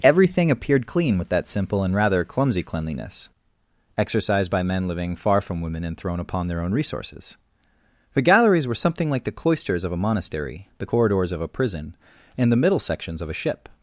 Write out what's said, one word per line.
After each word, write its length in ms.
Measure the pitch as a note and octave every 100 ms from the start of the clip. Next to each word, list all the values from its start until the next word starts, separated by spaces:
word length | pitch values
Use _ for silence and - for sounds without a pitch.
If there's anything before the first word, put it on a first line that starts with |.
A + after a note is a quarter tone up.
Everything 460 | C3 E3 F#3 - E3+
appeared 380 | B2+ - C#3 A#2+
clean 320 | F3 D#3+ F#2
with 100 | E2+
that 180 | F2+ -
simple 360 | G#2 F#2+ G2+
and 100 | F#2+
rather 320 | G2 G#2+ F#2
clumsy 380 | E2+ - C#3 F#2
cleanliness 680 | - E2 D#2 C#2 G#1+ - - _ _ _ _ _ _ -
exercised 520 | G#2 A2+ - G2+ F2+
by 140 | F#2+
men 240 | F2+ F#2 F#2
living 280 | E2+ F2
far 260 | F2 G#2+ G2+
from 200 | - E2+
women 220 | E2 D#2+
and 120 | E2+
thrown 240 | E2 F#2 F2
upon 280 | E2+ F#2 F2
their 140 | E2+
own 100 | F2
resources. 680 | A#2 D#3 - - - - - _ _ _ _ _ _ _
The 80 | C#3+
galleries 440 | C3 G3+ A#3 F3 B2+
were 80 |
something 360 | A#2 F3 D#3+ D#3
like 140 | C3
the 60 | -
cloisters 520 | - E3 D#3+ - F2+
of 80 | F2
a 60 | F2
monastery, 720 | G#2 G#2+ - D#2 C#2 D2 - _
the 80 |
corridors 480 | G2+ A#2+ A2+ G2 F2+
of 80 | E2+
a 80 | E2
prison, 480 | - B2+ E2 D#2 - _ - _ -
and 120 | A#2+
the 80 | A#2
middle 220 | E3 F#3
sections 420 | - D#2+ - D#2+
of 80 | D#2+
a 40 |
ship. 340 | D2+ D#3+ - - -